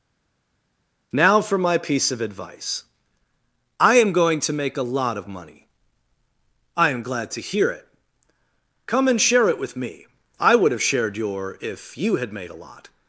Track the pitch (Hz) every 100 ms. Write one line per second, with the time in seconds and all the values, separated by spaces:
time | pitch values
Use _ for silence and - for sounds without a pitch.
0 | _ _ _ _ _ _ _ _ _ _
1 | _ 127 180 214 208 196 180 170 - 139
2 | - 127 110 98 85 71 - - _ _
3 | _ _ _ _ _ _ _ _ 185 247
4 | 214 180 165 160 - 151 139 143 123 135
5 | 127 104 95 95 78 - _ _ _ _
6 | _ _ _ _ _ _ _ - 165 123
7 | 117 123 110 - - 208 147 82 _ _
8 | _ _ _ _ _ _ _ _ - 247
9 | 262 233 - 247 214 - 131 127 120 80
10 | - _ _ _ 175 233 170 117 - 131
11 | 110 101 107 98 95 - 113 98 - 117
12 | 202 170 117 101 90 82 82 - - _